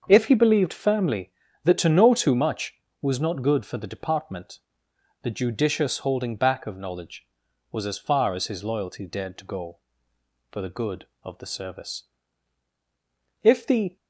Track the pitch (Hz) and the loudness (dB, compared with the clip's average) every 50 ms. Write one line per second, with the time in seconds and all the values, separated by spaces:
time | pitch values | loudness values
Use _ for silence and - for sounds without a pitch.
0 | _ - 185 233 - - 269 214 233 226 220 208 190 165 - - - 208 214 214 | _ 6 6 6 8 4 4 6 6 6 6 4 2 0 -2 -2 0 0 2 2
1 | 190 156 113 98 92 _ _ _ _ _ _ _ _ 160 180 - - 165 156 170 | 2 0 0 -2 -4 _ _ _ _ _ _ _ _ 2 2 4 4 4 6 6
2 | 214 247 240 - - 151 127 123 139 156 135 - - - _ _ _ _ _ _ | 6 6 4 4 2 2 2 2 0 -2 -2 -4 -8 -10 _ _ _ _ _ _
3 | - 139 131 123 151 165 175 147 120 143 147 131 107 - - 107 104 98 - - | -4 -2 -2 0 -2 -4 -4 -2 0 0 0 0 -2 -4 -8 -8 -8 -10 -10 -10
4 | - - 160 151 - _ 95 90 92 _ - _ _ _ _ _ _ _ _ _ | -4 -4 -4 -4 -4 _ -12 -12 -10 _ -20 _ _ _ _ _ _ _ _ _
5 | _ _ _ _ - 123 107 - 127 120 110 101 143 151 - - 156 131 - - | _ _ _ _ -8 -6 -4 -2 -4 -4 0 0 0 0 2 0 -2 -2 -2 -4
6 | - 139 135 127 123 120 113 104 127 131 131 - - 110 95 95 98 92 90 90 | -2 -2 -2 -2 -4 -6 -2 0 0 0 0 0 -8 -10 -10 -8 -8 -8 -8 -8
7 | 87 - - - _ _ _ _ _ _ _ _ _ _ - 113 101 104 98 - | -10 -14 -18 -20 _ _ _ _ _ _ _ _ _ _ -8 -6 -4 -4 -6 -6
8 | - - 147 139 123 104 92 92 - - 104 90 95 110 113 107 98 90 - - | -4 -2 0 0 2 0 -2 -4 -6 -6 -8 -6 -4 -4 -4 -4 -4 -6 -8 -12
9 | 98 85 - 101 95 92 90 - 95 - 101 95 87 85 85 _ _ _ _ _ | -12 -8 -6 -6 -6 -6 -10 -14 -10 -8 -8 -8 -8 -10 -14 _ _ _ _ _
10 | _ _ _ _ _ _ _ _ _ _ - 107 95 92 - - 117 107 92 80 | _ _ _ _ _ _ _ _ _ _ -8 -8 -8 -8 -6 -6 -4 -4 -6 -8
11 | - _ _ _ _ - 90 _ 98 - - - 95 92 92 92 - - - - | -12 _ _ _ _ -14 -14 _ -12 -10 -10 -8 -8 -10 -10 -12 -12 -12 -12 -14
12 | _ _ _ _ _ _ _ _ _ _ _ _ _ _ _ _ _ _ _ _ | _ _ _ _ _ _ _ _ _ _ _ _ _ _ _ _ _ _ _ _
13 | _ _ _ _ _ _ _ _ - 214 254 254 - - 254 226 208 180 _ _ | _ _ _ _ _ _ _ _ 6 6 6 6 2 0 0 0 0 -4 _ _
14 | _ | _